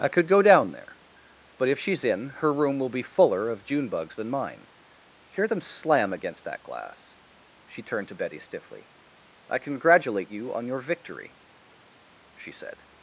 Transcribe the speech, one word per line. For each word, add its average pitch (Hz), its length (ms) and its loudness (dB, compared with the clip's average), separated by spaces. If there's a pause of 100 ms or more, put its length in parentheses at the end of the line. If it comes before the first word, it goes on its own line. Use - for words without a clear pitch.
I 143 60 -2
could 165 200 2
go 196 140 6
down 170 300 8
there, - 260 -16 (640)
but 127 100 2
if 135 80 2
she's 190 260 -2
in, 113 340 0
her 151 140 2
room 143 280 2
will 131 100 -2
be 123 140 -4
fuller 110 440 4
of 110 160 -6
June 143 240 -2
bugs 82 300 -6
than 110 140 -6
mine. 95 380 -6 (600)
Hear 202 180 -2
them 220 160 -2
slam 117 540 0
against 87 300 -8
that - 180 -10
glass!" 53 540 -14 (500)
She - 160 -16
turned 104 240 -6
to 98 80 -16
Betty 85 240 -6
stiffly. - 540 -14 (580)
"I 127 80 -2
congratulate 135 720 2
you 104 240 -10
on 120 140 -6
your 131 100 -6
victory," 127 560 -10 (1000)
she - 180 -16
said. - 340 -16 (160)